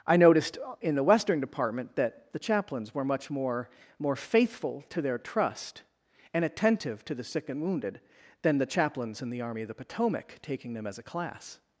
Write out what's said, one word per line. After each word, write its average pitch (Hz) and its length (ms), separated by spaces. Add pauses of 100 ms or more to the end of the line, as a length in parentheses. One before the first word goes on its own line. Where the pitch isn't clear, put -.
I 170 120
noticed 170 400 (240)
in 156 140
the 139 80
Western 185 360
department 123 560
that - 380
the 151 60
chaplains 147 540
were 135 120
much 135 240
more 127 400 (300)
more 143 160
faithful 147 720
to 175 120
their 131 180
trust, - 640 (500)
and 170 100
attentive 156 640
to - 80
the 120 100
sick - 260
and 139 120
wounded, 156 380 (420)
than 151 160
the 131 80
chaplains 131 560
in 127 80
the 123 120
Army 117 200
of 110 60
the 110 80
Potomac - 680
taking 120 320
them 107 140
as 98 100
a 117 60
class. - 580 (200)